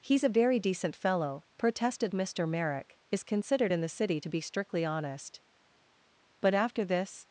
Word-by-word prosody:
"He's 275 0 +3
a 230 -5 +5
very 245 +2 +6
decent 185 -6 -1
fellow," 160 -8 -1
protested 235 -1 +1
Mister 190 -3 -1
Merrick, 160 -4 -3
"is 200 -2 -1
considered 220 +1 +1
in 175 -2 +2
the 165 - -2
city 175 -4 -1
to 160 - -8
be 165 0 -2
strictly 195 0 -2
honest." 150 -3 -5 1.0
"But 195 - +6
after 220 +2 +2
this?" 185 0 -2
190 Hz, 165 wpm, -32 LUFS, 165-225 Hz, 1.0 s, very